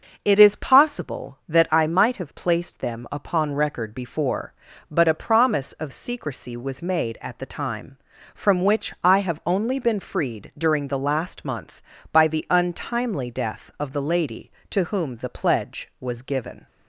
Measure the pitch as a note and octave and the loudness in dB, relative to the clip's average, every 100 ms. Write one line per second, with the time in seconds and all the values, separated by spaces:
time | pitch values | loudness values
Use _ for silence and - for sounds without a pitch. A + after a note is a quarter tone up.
0 | - - G#3 G3+ G#3 - - C4 D4+ - | -20 -6 0 8 6 6 4 6 6 0
1 | - G#2 G#2 C3 - D#3+ D#3+ D#3+ D#3 F3 | -4 -8 -10 -14 0 2 4 2 2 2
2 | A3+ B3 D#3+ - F3+ E3+ E3+ - B2 A#2 | 2 0 -8 -4 0 0 -2 -6 -6 -6
3 | A#2+ C#3+ - E3+ D3+ C#3+ D3 - A2 A2+ | -8 -10 -2 -2 0 0 -2 -2 -6 -6
4 | B2 - C#3 G#2 - _ - - _ D#3 | -6 -2 0 -2 -6 _ -20 -20 _ 2
5 | E3 D#3 - A3+ B3+ E3 - - D3+ - | 2 2 2 2 4 0 -2 -6 -6 -4
6 | - A#3+ D3 - - A#2+ C3+ C3 F3+ F3+ | -4 -4 -4 -4 -6 -4 -4 -4 -2 -2
7 | A#2 A2+ B2+ - C3+ - C3+ G#2+ G2+ - | -2 -6 -10 -10 -10 -4 -4 -4 -10 -20
8 | _ - - - - F3+ F#3+ G#3+ - - | _ -20 -20 -2 2 4 2 0 -2 0
9 | F3+ G3 F#3 D3+ - F#3+ A3+ C4 A#3+ G#3+ | 2 2 0 -4 -2 0 0 0 0 -2
10 | - F#3+ C3+ A2 G2+ - D#3+ D3+ C#3 C#3 | -4 -4 -4 -6 -14 -2 0 2 0 -2
11 | C#3 D3+ F3 - D3 A2+ - - - - | 0 -2 -2 -8 -6 -6 -8 -20 -20 -20
12 | - D#3+ D#3+ D#3 - F3+ F3 E3+ - A#3+ | 0 2 4 0 2 2 2 -4 -6 -4
13 | B3 E3+ B2 A#2 A2+ G#2+ - _ C#3+ C#3 | -2 -4 -4 -4 -4 -6 -18 _ -6 -4
14 | C#3 F3 D3+ A2+ - _ _ G3+ F3 G3+ | 0 0 -2 -6 -14 _ _ -2 0 -2
15 | D3 A#2 B2 - F#3 C3+ G#2 - - _ | -4 -4 -8 -2 0 0 -2 -10 -14 _
16 | B2+ A#2+ - C3+ A2+ B2 - _ | -6 -6 -4 -4 -4 -14 -20 _